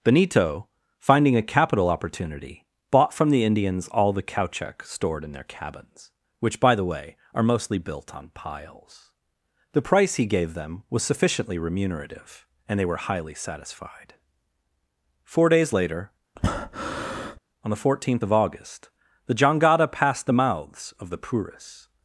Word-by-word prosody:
Benito, 170 +9 +3 0.3
finding 140 -1 +5
a 115 - +3
capital 90 - +2
opportunity, 80 -3 -6 0.2
bought - - +5
from 160 -2 +2
the 135 -5 +4
Indians 100 -5 0
all 100 0 +2
the 100 -2 -5
caoutchouc - - -6
stored 80 -1 -5
in 75 - -12
their 70 -2 -14
cabins, - - -15 0.3
which, 115 -1 -2
by 125 -1 +7
the 100 -5 -1
way, 90 -2 -8 0.2
are 115 - +1
mostly 115 -3 +1
built 75 -5 -10
on - - -16
piles. - - -15 0.6
The 150 - +3
price 190 +2 +3
he 125 - +1
gave 85 -5 -2
them 85 +4 -11
was - - -1
sufficiently 90 - 0
remunerative, 85 -2 -7 0.2
and 105 -1 -2
they 95 - +1
were 85 -2 -3
highly 80 -5 -6
satisfied. - - -12 1.1
Four 165 - +3
days 165 -2 +4
later, 90 +2 -2 1.5
on 105 - -5
the - - -1
fourteenth 130 -1 -1
of 110 -2 -2
August, 110 -6 -1 0.4
the 125 - -1
jangada 155 +4 +5
passed 140 -2 0
the 130 - +2
mouths 130 +1 -1
of - - -14
the - - -8
Purus. - - -8
105 Hz, 145 wpm, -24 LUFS, 85-135 Hz, 1.5 s, by